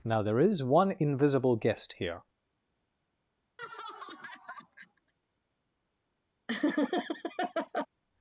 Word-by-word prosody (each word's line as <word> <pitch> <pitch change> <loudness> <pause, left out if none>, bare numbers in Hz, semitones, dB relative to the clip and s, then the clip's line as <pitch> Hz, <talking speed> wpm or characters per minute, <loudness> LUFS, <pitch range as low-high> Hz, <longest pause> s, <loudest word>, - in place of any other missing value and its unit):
Now, 110 -2 0
there 105 +3 0
is 190 -2 +4
one 170 +9 +4
invisible 140 -4 +2
guest 110 - -2
here. - - -6
135 Hz, 50 wpm, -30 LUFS, 115-155 Hz, -, is